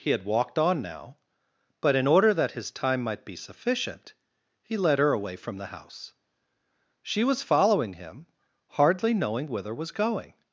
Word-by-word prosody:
He - - -3
had 95 - 0
walked 115 +8 -1
on 160 0 +2
now, - - -12 0.6
but 140 -3 +3
in 135 0 +2
order 195 +8 +7
that 165 - 0
his 110 -7 -7
time 130 -1 -1
might 110 -3 -5
be 95 - -12
sufficient, 245 - -5 0.5
he 220 +1 -5
led 165 -7 +3
her 145 +1 +4
away 100 -6 -3
from 105 +2 -9
the 100 -1 -10
house. - - -14 0.9
She 220 +3 0
was 270 -1 +1
following 195 - +3
him, 90 - -16 0.5
hardly 185 +10 +4
knowing 140 - -2
whither 105 -4 -6
was 160 +4 -7
going. 220 +2 -3
145 Hz, 170 wpm, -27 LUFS, -, 0.9 s, order